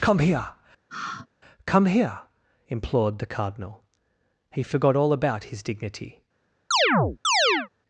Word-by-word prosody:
"Come 210 Hz, -3 st, +4 dB
here! 155 Hz, -5 st, 0 dB, 1.1 s
Come 195 Hz, +1 st, +4 dB
here!" 210 Hz, +3 st, 0 dB, 0.4 s
implored 110 Hz, -2 st, -2 dB
the -, -, -7 dB
Cardinal. 105 Hz, +1 st, -8 dB, 0.7 s
He 135 Hz, -, -4 dB
forgot 140 Hz, +1 st, +1 dB
all 145 Hz, +1 st, +3 dB
about 135 Hz, -6 st, -2 dB
his 110 Hz, -4 st, -11 dB
dignity. 105 Hz, -2 st, -10 dB
130 Hz, 100 wpm, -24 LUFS, 105-150 Hz, 1.1 s, Come